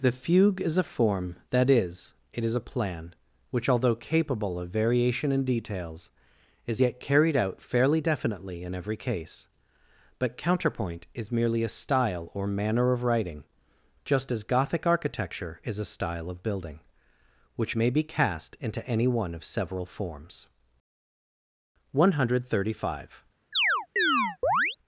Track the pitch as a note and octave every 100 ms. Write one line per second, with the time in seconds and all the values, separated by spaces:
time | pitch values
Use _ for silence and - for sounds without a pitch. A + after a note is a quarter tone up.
0 | B2+ B2 - F3+ G3+ F#3 E3+ E3 E3+ -
1 | A2 G2 F2+ F2 _ B2 B2+ C3 F2+ F2
2 | - _ _ - A2+ A#2+ - B2+ G2+ E2+
3 | E2+ _ _ _ _ B2 C3 A#2+ B2 A2+
4 | - D#3+ D#3+ A#2 G#2 F2 F2 G#2+ A2+ B2
5 | B2 B2 D3 C3+ C3 A#2+ A2 G2 E2+ E2
6 | - _ _ _ _ _ - A2+ B2 -
7 | - C#3+ D#3+ C#3 F#2+ - - B2 C3+ D#3+
8 | D3 D3+ B2 G#2 G2 E2+ F2+ F#2 F2+ G#2+
9 | - F#2+ D#2+ - - _ _ _ _ _
10 | _ _ B2+ - E3+ F3+ D3+ - F#2+ E2+
11 | - - G#2 A#2 A#2 A2+ A2+ - - C3
12 | A#2 F2+ E2+ G2+ G2+ G2+ G#2+ A2+ B2 B2
13 | B2 A#2 F2+ D2+ - _ _ _ _ _
14 | - C3+ - A#2 - B2+ C#3 E3 E3+ E3+
15 | - - F#2+ - E2+ D#2+ - G#2 G#2 -
16 | F2 E2+ E2 F2+ A2 G2+ E2+ D2+ _ _
17 | _ _ _ _ _ - A2+ A2+ A#2 C3+
18 | D3+ - A#2+ D#2+ - - A2+ G#2+ - A2+
19 | B2 A#2+ F2+ E2 - - F2+ F#2 F2+ -
20 | F#2 D2+ D#2+ - - _ _ _ _ _
21 | _ _ _ _ _ _ _ _ _ C3
22 | F#3+ D3 B2 B2 B2+ G#2 G2+ G#2 F2 D2
23 | - - _ _ _ - - - G5 -
24 | C6+ C6+ A#5 G5+ C#5+ A#5+ - -